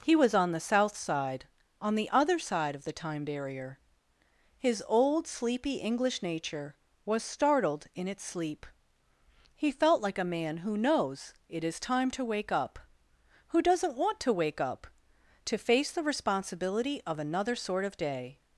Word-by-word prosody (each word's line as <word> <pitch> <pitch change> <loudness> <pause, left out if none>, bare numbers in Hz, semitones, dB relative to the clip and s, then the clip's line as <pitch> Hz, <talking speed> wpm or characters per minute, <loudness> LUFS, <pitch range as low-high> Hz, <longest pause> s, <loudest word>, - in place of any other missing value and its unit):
He 325 - +7
was 255 -8 +6
on 180 -3 +5
the 165 - -2
south 205 +4 +3
side. 135 -4 -2 0.3
On 210 +1 0
the 215 0 0
other 300 +8 +5
side 160 - -1
of 140 - -14
the 155 - -6
time 155 -2 -6
barrier. 135 -2 -7 0.8
His 245 -4 0
old, 280 +8 +4
sleepy 250 +1 -2
English 245 +4 -1
nature 160 -5 -5 0.3
was 220 +2 0
startled 270 - +2
in 180 +1 -5
its 200 +1 -7
sleep. 160 -4 -6 0.9
He 300 -1 +1
felt 315 +3 +5
like 200 -1 -2
a 180 -2 -1
man 165 -1 -3
who 210 +5 -3
knows 235 - +1 0.2
it 165 -1 -6
is 165 0 -3
time 255 +1 +1
to 260 0 -3
wake 210 -2 -3
up, - - -1 0.7
who 335 - +4
doesn't 355 -4 +3
want 410 +7 +1
to 245 - +3
wake 165 -6 -1
up, - - -4 0.6
to 225 - 0
face 240 +7 +3
the 345 - -3
responsibility 210 - -1
of 160 -1 -3
another 185 +11 -1
sort 190 -4 -2
of 200 0 -5
day. 135 -3 -5
205 Hz, 170 wpm, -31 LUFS, 160-255 Hz, 0.9 s, He